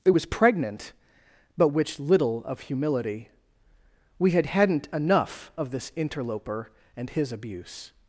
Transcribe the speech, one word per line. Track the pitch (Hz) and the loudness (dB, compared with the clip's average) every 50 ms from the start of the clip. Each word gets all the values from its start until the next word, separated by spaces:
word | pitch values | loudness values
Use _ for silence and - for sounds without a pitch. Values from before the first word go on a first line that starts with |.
| _ | _
It | 190 | 6
was | 185 165 - | 4 4 2
pregnant, | - - - 220 240 226 175 135 107 101 107 - - - _ _ _ _ _ _ _ _ _ _ _ _ | -2 0 4 4 4 4 4 -2 -4 -6 -8 -14 -18 -18 _ _ _ _ _ _ _ _ _ _ _ _
but | - 170 | 2 2
which | 147 143 160 151 - - - | 4 4 0 0 -2 -4 -8
little | 143 147 185 185 147 117 113 117 - | 2 2 4 4 4 0 0 -4 -6
of | - 131 - | -8 -10 -10
humility. | - - - 135 147 151 143 123 110 110 104 110 117 - _ _ _ _ _ _ _ _ _ _ _ _ _ _ _ _ _ | -8 -6 -4 -2 0 0 0 -2 -2 -4 -6 -6 -10 -18 _ _ _ _ _ _ _ _ _ _ _ _ _ _ _ _ _
We | _ 175 190 | _ 2 4
had | 170 175 156 | 4 4 0
hadn't | 143 - 196 202 196 175 143 - - - | 2 2 2 4 4 4 -2 -2 -4 -4
enough | 151 147 165 196 170 104 - - - - - _ | -2 2 4 4 2 2 0 -8 -18 -18 -16 _
of | - 151 127 | -8 -8 -6
this | 131 127 - - _ | -6 -8 -8 -8 _
interloper | 165 156 147 - 147 123 117 110 104 _ 107 107 110 113 - _ _ _ _ _ | -6 -6 -4 -4 -6 -6 -6 -6 -8 _ -6 -8 -8 -8 -12 _ _ _ _ _
and | 120 123 120 | -12 -10 -6
his | - 160 147 123 | -4 -4 -4 -4
abuse. | 123 107 113 113 95 87 - - - - - - _ _ _ | -6 -10 -10 -10 -10 -12 -12 -14 -16 -18 -18 -20 _ _ _